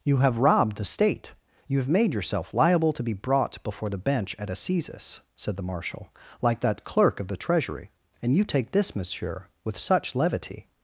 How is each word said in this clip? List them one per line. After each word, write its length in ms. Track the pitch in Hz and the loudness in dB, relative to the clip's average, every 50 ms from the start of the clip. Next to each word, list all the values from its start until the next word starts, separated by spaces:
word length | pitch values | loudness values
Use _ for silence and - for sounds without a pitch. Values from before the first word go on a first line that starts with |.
| _ | _
"You 140 | 143 139 | 2 4
have 220 | 127 135 135 120 | 4 4 4 4
robbed 400 | 113 123 147 208 208 131 110 101 | 4 4 6 6 6 4 2 0
the 80 | - 104 | -2 0
State! 480 | - - - 202 214 - - - - - _ _ _ _ _ _ | 0 2 2 2 2 2 -2 -10 -18 -20 _ _ _ _ _ _
You 120 | - 135 139 | -2 -2 -2
have 100 | 127 135 | 0 2
made 240 | 160 202 240 196 | 2 2 2 2
yourself 400 | 131 104 90 - - 92 82 - | 0 -2 -2 -2 -2 -2 -4 -2
liable 400 | - 113 135 175 185 160 160 160 | 2 2 4 4 4 4 2 2
to 120 | 151 - | 0 0
be 100 | 120 117 | -4 -4
brought 500 | 107 95 - 127 135 139 127 - - - | -4 -4 -2 0 2 2 2 0 -4 -8
before 280 | _ 110 101 - 110 104 | _ -8 -6 -4 -4 -4
the 80 | 98 92 | -4 -2
bench 360 | 95 139 143 123 98 - - - | -2 0 0 0 -2 -4 -6 -8
at 100 | 107 98 | -6 -4
Assizes," 680 | 92 - - - 185 180 - - - - - - - - _ _ _ | -4 -4 -2 0 0 -2 -2 -4 -8 -6 -6 -6 -6 -8 _ _ _
said 200 | - - - 92 | -6 -4 -4 -4
the 60 | 95 | -4
Marshal, 460 | 90 92 92 85 - - - - 95 - _ - - - - _ | -4 -4 -4 -4 -6 -8 -10 -10 -14 -16 _ -20 -20 -20 -8 _
"like 200 | - 120 117 - | 0 0 2 2
that 200 | - 113 104 - | 0 0 0 0
clerk 380 | _ - - 208 208 139 - - | _ -2 2 4 4 4 4 0
of 80 | 95 92 | -6 -6
the 80 | 101 | -6
Treasury! 560 | - - - 175 170 - - 76 65 - - _ _ _ _ _ _ | -6 -2 0 0 0 0 -2 -6 -8 -10 -14 _ _ _ _ _ _
And 140 | - 120 135 | 0 2 2
you 80 | 185 | 2
take 300 | 208 208 - 139 120 - | 2 2 0 -2 0 2
this, 240 | - 196 202 - - | 0 0 0 0 -2
monsieur, 500 | 101 90 - - - 87 85 85 - - _ _ _ | -4 -4 -4 -6 -6 -6 -6 -6 -8 -10 _ _ _
with 160 | _ 113 104 - | _ -6 -6 -6
such 380 | - - 190 180 - - - | 0 2 2 2 2 -2 -2
levity." 500 | 123 147 180 147 113 - - - - - _ _ _ | 0 0 0 0 -2 -6 -8 -10 -14 -14 _ _ _